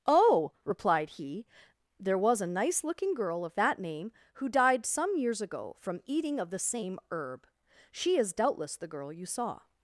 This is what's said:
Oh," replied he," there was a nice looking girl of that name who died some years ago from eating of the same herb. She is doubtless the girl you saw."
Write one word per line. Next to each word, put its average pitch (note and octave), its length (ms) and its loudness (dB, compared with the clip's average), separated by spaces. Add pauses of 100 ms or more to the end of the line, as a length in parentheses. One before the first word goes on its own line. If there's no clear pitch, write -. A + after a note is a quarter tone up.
Oh," D4 460 6 (100)
replied E3 480 2
he," D#3+ 340 -8 (540)
there F#3+ 180 0
was G#3 240 2
a F3+ 60 -2
nice G3+ 360 0
looking F4+ 300 -2
girl F3 320 -2
of D#3+ 80 -10
that A3 240 2
name E3+ 340 -8 (300)
who C4+ 80 -4
died B3+ 340 4
some F#4 320 -2
years A#3 260 0
ago B2 360 -8
from F3+ 280 -6
eating D4 340 -2
of F3 120 -6
the F#3+ 80 -6
same F#3+ 400 -6 (120)
herb. C3+ 340 -8 (460)
She F4+ 240 0
is G#3+ 160 2
doubtless G#3+ 460 -2
the E3+ 100 -10
girl D3 240 -10
you F3 140 -10
saw." A3+ 340 -6 (240)